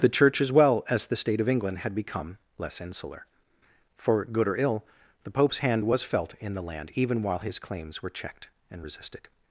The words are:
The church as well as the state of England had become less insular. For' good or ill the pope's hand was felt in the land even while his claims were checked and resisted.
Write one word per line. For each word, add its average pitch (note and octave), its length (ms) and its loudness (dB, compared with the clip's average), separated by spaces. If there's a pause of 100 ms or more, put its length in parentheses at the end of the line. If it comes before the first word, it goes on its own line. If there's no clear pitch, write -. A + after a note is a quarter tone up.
The B2+ 80 6
church C#3 320 4
as C3+ 100 0
well C#3 380 6
as A#2+ 160 0
the B2 100 -2
state G#2+ 240 0
of A2 80 2
England G2+ 320 -2
had G2+ 140 -6
become F#2+ 460 -6 (180)
less - 240 -8
insular. E2+ 460 -10 (680)
For' G#2+ 300 2 (120)
good A2+ 100 4
or G2 100 0
ill A#2 260 0 (420)
the A2+ 60 -10
pope's C#3 280 2
hand A2+ 260 0
was A#2+ 200 2
felt E2+ 360 -2
in G2+ 140 -6
the F#2 100 -4
land D#2+ 320 -10
even B2 260 0
while F#2+ 180 -2
his F#2+ 200 -6
claims D#2 420 -10
were F#2 80 -6
checked - 380 -12 (240)
and E2 140 -14
resisted. - 440 -12 (240)